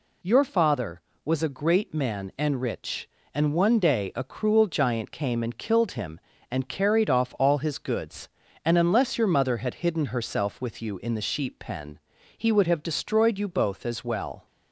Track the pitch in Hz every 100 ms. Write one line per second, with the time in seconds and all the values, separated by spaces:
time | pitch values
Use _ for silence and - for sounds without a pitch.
0 | _ _ 175 247 285 196 156 139 101 -
1 | _ _ - 156 156 127 151 180 202 156
2 | 127 104 98 - 151 135 123 90 - -
3 | - _ _ 143 151 156 208 233 175 117
4 | 98 - 131 - 214 220 214 - 127 113
5 | 107 - 139 117 117 - - 226 226 -
6 | 85 80 _ _ _ 131 135 - 196 220
7 | 208 127 127 - 139 143 151 135 - 110
8 | 80 - - _ _ _ 160 170 170 208
9 | 262 - 220 151 127 117 127 - 170 160
10 | 135 120 - 123 104 - 123 - 110 98
11 | 117 113 - - 135 _ - 85 73 73
12 | _ _ - _ 226 208 170 165 160 -
13 | - 220 226 196 202 139 107 95 123 117
14 | 120 107 78 - _ _ _